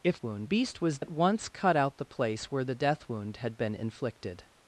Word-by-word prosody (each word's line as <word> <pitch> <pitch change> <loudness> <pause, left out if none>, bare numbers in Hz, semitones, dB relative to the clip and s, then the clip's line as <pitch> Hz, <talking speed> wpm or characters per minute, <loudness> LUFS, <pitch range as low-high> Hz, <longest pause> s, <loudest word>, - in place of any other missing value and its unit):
If 180 -1 +3
wound 105 -3 -6
beast 235 - +1
was 160 -5 +1
at - - -7
once 175 +6 +3
cut 180 -5 +3
out 140 -1 +3
the 145 - -4
place 110 -3 -2
where 135 -2 0
the 130 0 -2
death 145 +3 +1
wound 105 -3 -6
had 115 -1 -5
been 110 -2 0
inflicted. 110 -4 -6
130 Hz, 220 wpm, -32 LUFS, 110-160 Hz, -, If